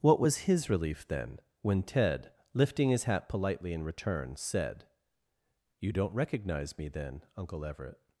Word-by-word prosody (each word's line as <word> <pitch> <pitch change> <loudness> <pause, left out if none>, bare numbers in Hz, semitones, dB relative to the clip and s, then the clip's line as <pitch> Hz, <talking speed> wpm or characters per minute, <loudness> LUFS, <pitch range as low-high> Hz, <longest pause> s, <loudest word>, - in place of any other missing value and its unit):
What 155 +1 +9
was 155 +5 +4
his 175 -7 +5
relief, 80 -7 0
then, - - -5 0.2
when 100 -2 +3
Ted, - - +2 0.2
lifting 140 +1 +5
his 125 -1 +4
hat - - 0
politely 95 -3 -1
in 80 -1 -4
return, 80 -5 -4
said: - - -2 0.9
"You 100 +3 -2
don't 100 0 +1
recognize 95 - -2
me 75 - -5
then, 70 0 -8
Uncle 85 -5 -7
Everett?" 75 -1 -9
95 Hz, 155 wpm, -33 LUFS, 80-125 Hz, 0.9 s, What